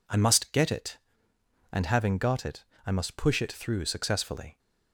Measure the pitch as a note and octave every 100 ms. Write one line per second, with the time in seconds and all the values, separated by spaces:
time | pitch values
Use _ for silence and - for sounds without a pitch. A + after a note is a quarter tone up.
0 | _ G#2 G#2+ - - C3 D#3 - - -
1 | _ _ _ _ _ _ _ - E2+ A#2+
2 | G#2+ F#2+ A#2+ B2+ - - _ _ - F#2+
3 | - - D3+ - A2+ - - G#2+ D#2 -
4 | - G#2 - F2 D#2+ _ _ _ _